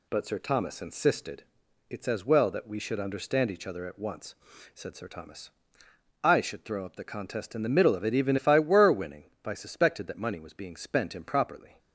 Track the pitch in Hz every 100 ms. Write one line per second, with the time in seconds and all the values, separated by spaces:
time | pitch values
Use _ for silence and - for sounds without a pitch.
0 | _ 107 - 98 - 131 85 - 87 -
1 | 147 - - 69 _ _ _ _ _ 113
2 | - 110 104 151 107 98 110 107 - 104
3 | 101 95 - 131 117 90 - 87 90 -
4 | 104 - - - _ - - - 90 -
5 | 90 90 80 76 - _ _ _ - _
6 | _ _ 156 160 - 101 - 104 92 -
7 | - 107 95 110 - 113 110 147 175 92
8 | 107 127 131 135 - 151 156 202 202 113
9 | 80 73 - _ 107 98 - - 165 -
10 | 87 82 113 87 78 - 95 78 - 135
11 | 90 92 82 139 123 71 - _ _